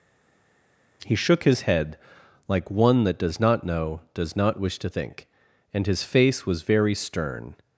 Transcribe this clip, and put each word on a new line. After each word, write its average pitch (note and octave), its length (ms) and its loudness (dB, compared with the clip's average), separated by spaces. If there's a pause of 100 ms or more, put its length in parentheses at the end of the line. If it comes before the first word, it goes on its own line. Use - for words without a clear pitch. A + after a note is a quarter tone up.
(1040)
He A2+ 100 0
shook - 280 2
his C3 180 4
head D#2 360 0 (500)
like F#2 220 -2
one A#2 360 4
that F2+ 140 0
does G2 200 -2
not A2 240 2
know D#2+ 380 -4 (120)
does E2 220 -6
not G2+ 240 0
wish F#2+ 200 -4
to F#2+ 100 -8
think, D2 400 -8 (460)
and G2+ 120 -2
his G2 180 -2
face C3 440 2
was E2+ 160 -2
very G#2 320 2
stern. C2+ 600 -8 (220)